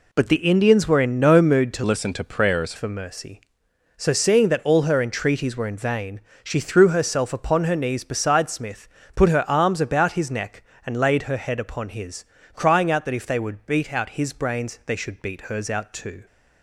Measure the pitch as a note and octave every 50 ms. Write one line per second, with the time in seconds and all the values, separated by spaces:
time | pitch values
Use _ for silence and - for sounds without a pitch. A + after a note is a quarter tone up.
0 | _ _ _ - C3 - D#3 D#3 E3+ E3+ F3+ F#3+ G3+ G#3+ A3 G#3+ D#3+ D3+ D#3 C#3+
1 | C3 B2 B2 B2 C3 D3 D#3+ E3+ E3+ D#3 C#3+ C3+ C3 B2 - - - G#2+ G#2 -
2 | - G2+ F#2 - G2 _ - - A2 G2+ F#2 E2+ E2 - - - - G#2 G2+ G2+
3 | F#2+ F2+ - - - G2+ G2 - _ _ _ _ _ _ _ _ _ _ _ _
4 | - D#3 C3+ - - F#3+ G#3 A#3 A#3 F3+ D#3 C3+ - D3+ D#3 E3 C#3+ D#3 D3+ C3+
5 | B2 A#2 - - - C#3+ C#3+ - C#3 B2+ A#2+ A#2+ A2+ G#2+ G2+ G2 - A#2+ A#2+ A2+
6 | G2+ F#2+ G2 G#2 _ _ - - _ - - D3 - - - F3+ F#3+ F#3 E3 F3
7 | D#3 - - C#3 B2+ - - B2+ - - D#3+ E3 E3 E3 F3 D#3+ C#3 B2+ B2+ B2
8 | - _ - - - D3+ D3 D#3+ D#3+ - - - A#2+ G#2 G2 - - - _ -
9 | - - - - F#3+ F3 D#3+ D3 - - C#3+ D3+ E3+ F#3+ F#3+ D#3+ D#3 A#2+ C#3+ D3
10 | E3 F3 - F3 D#3+ B2+ C3 A2+ G2+ G2+ - - _ _ _ _ _ B2+ A#2 A#2+
11 | C3+ C3+ C#3+ C#3+ - C3+ C3+ B2 - - B2 A#2 A2+ - - A#2+ A2 G2+ G#2 A2
12 | G2 F2 F#2 - - _ _ _ _ _ _ - - D#3 E3 F3+ F3+ E3 D#3 D#3
13 | - C#3 B2+ A#2+ - - C3 A#2+ A2+ G#2+ G#2 G#2 _ - D3 D#3 D3 - C#3+ B2+
14 | A2 - - - D3 C3+ - - C#3+ B2 A#2+ A#2+ A#2+ A#2 - _ _ - A2+ G#2
15 | - - F#2+ - - G2 F#2+ F2 - - A2 G#2+ G#2 G#2 A2 G#2 G#2+ _ - -
16 | - G#2+ G#2 G2 G2 _ _ _ _ _ _ _